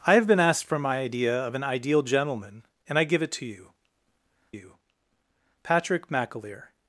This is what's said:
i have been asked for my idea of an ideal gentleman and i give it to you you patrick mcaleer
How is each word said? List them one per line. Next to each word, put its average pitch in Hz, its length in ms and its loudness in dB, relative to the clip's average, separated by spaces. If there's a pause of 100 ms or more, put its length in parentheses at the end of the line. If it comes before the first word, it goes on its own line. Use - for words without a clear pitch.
i 185 100 6
have 226 100 6
been 202 140 4
asked 170 260 2
for 151 140 -4
my 135 180 -2
idea 123 480 -2
of 120 80 -8
an 131 100 -6
ideal 135 380 0
gentleman 120 640 -2 (260)
and 147 80 0
i 160 60 4
give 160 180 0
it 160 120 -6
to - 120 -10
you 95 240 -14 (800)
you 95 240 -18 (880)
patrick 170 440 0
mcaleer 110 580 -6 (240)